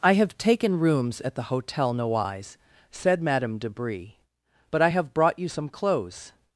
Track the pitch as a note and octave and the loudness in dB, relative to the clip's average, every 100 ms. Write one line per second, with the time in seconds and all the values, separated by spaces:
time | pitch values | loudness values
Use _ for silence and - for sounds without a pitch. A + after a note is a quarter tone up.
0 | F#3+ G3 G#3 - A3 A#3 A3 F3 E3 D3 | 6 4 2 0 2 2 2 2 4 4
1 | A#2+ A2+ C3 - A#2 C3 - - B2+ A#2+ | 0 -2 -6 -6 -4 -4 -4 -2 0 0
2 | A#2 A2 G2 G2 G2 - _ _ _ - | 0 0 -2 -6 -14 -20 _ _ _ -2
3 | F#3 F3+ D#3+ C3+ A#2+ A2 A2+ G#2 A#2+ G2 | 0 2 2 0 0 -4 -6 -6 -6 -6
4 | G2 _ _ _ _ _ _ D#3 E3 F3+ | -10 _ _ _ _ _ _ 2 2 2
5 | D3 - E3 - F3 - D3 - G3+ D#3+ | -2 2 2 2 -6 -6 -8 -4 -2 0
6 | F2+ - - _ _ | -4 -12 -20 _ _